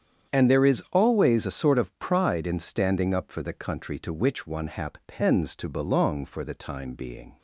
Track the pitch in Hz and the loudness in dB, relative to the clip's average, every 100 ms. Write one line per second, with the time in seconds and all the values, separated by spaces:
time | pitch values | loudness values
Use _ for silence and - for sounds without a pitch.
0 | _ _ _ 139 127 135 139 123 - 180 | _ _ _ 4 6 6 6 2 0 2
1 | 226 226 156 117 98 - 151 127 101 _ | 4 4 4 4 0 0 2 2 0 _
2 | - 180 175 87 82 85 - - 95 92 | -2 0 0 0 -2 -2 -2 0 0 2
3 | 92 95 - - 78 - - 73 - 73 | 0 -2 -4 -8 -8 -8 -6 -6 -6 -8
4 | - 80 123 - - 78 80 - 76 - | -6 -2 -2 -2 -8 -6 -6 -6 -8 -10
5 | - - 202 110 73 - 85 73 76 143 | -20 -2 2 2 0 -6 -6 -6 -2 0
6 | 143 73 69 - 69 71 - 69 65 64 | 0 -2 -8 -8 -8 -10 -10 -10 -10 -10
7 | 64 58 60 60 | -10 -12 -16 -20